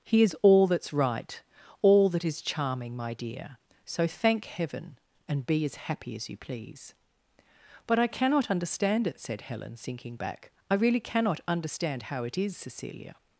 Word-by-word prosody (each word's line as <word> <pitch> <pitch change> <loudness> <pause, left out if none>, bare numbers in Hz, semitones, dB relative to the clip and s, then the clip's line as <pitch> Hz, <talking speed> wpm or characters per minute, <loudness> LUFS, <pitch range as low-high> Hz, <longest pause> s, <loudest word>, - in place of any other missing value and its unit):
He 225 -1 +5
is 210 -8 +5
all 195 -1 +9
that's 175 -4 -1
right; 130 -5 -1 0.4
all 200 0 +9
that 170 -1 -2
is 160 -2 -2
charming, 130 -4 -3
my 115 -1 -5
dear. 120 +2 -10 0.3
So 170 -1 0
thank 225 +6 +1
Heaven, 165 -3 -7 0.3
and 140 -3 -3
be 155 +3 +1
as 145 - -6
happy 125 -7 -6
as 110 0 -7
you 100 - -10
please." 130 +5 -12 0.9
"But 230 -1 +2
I 240 - +5
cannot 260 +3 +2
understand 200 +3 +1
it," - - -9
said 110 -3 -7
Helen, 115 -1 -10
sinking 120 0 -10
back; 115 - -9 0.2
"I 195 - +5
really 240 +3 +3
cannot 220 -6 0
understand 155 - -3
how 125 -2 -3
it 120 +8 -7
is, 190 0 -2
Cecilia." - - -11
160 Hz, 170 wpm, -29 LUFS, 125-200 Hz, 0.9 s, all